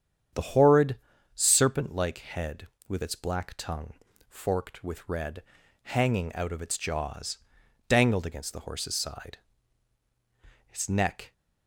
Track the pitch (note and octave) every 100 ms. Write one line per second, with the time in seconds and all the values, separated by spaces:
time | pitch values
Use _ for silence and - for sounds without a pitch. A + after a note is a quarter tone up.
0 | _ _ _ - - C3 C#3+ D3 C#3+ B2
1 | _ _ _ - - - C#3 C#3+ A#2+ F2
2 | F2 - - F2+ D#2 D2+ F#2 _ - F#2
3 | E2+ - F2 F2+ F2 - - D#2 D#2 -
4 | _ _ _ - - F#2 - - F2 D#2+
5 | - E2+ D2+ E2+ - - _ _ - B2
6 | B2+ G#2+ E2+ - F2 E2+ E2+ - - D#2
7 | C#2+ C#2 - - _ _ _ _ _ A#2+
8 | B2 G2+ E2+ D2 - - - C#2+ - -
9 | - - - - _ _ _ _ _ _
10 | _ _ _ _ - _ _ - - G2+
11 | F#2 - - _ _ _